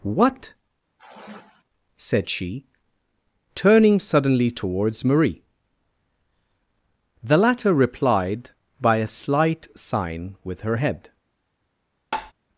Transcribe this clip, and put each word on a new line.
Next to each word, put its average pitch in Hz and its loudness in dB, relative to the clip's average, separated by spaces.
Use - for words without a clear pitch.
What? 196 -2
said - -2
she, 95 -8
turning 214 6
suddenly 131 2
towards 101 -4
Marie. 131 0
The 139 2
latter 220 2
replied 117 0
by 113 4
a 110 -2
slight 160 -2
sign 90 -6
with 92 -10
her 113 -4
head. 117 -6